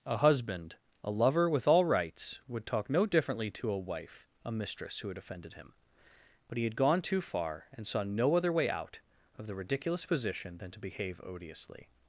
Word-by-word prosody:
A - - -1
husband, 115 - +3 0.3
a 105 - -3
lover 130 +11 +5
with 145 -7 +1
all 170 +4 +9
rights, 85 - +1
would 115 -3 -7
talk 110 -4 -2
no 175 +9 +4
differently 135 - +1
to 115 - -4
a 100 - 0
wife, 95 -1 -8 0.2
a 120 - -6
mistress 110 -3 -4
who - - -6
had - - -8
offended - - -12
him. - - -17 0.7
But 120 - -8
he 115 - +1
had 115 -1 -1
gone 140 +8 +5
too 190 +2 0
far 80 - -4
and 110 - -9
saw 100 - 0
no 115 +10 +2
other 175 0 +3
way 165 - +3
out - - -5 0.4
of 110 - -10
the 100 - -6
ridiculous 135 - -2
position 115 - -2
than 90 - -11
to - - -10
behave 95 -2 -6
odiously. 90 -3 -8
115 Hz, 200 wpm, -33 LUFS, 95-150 Hz, 0.7 s, all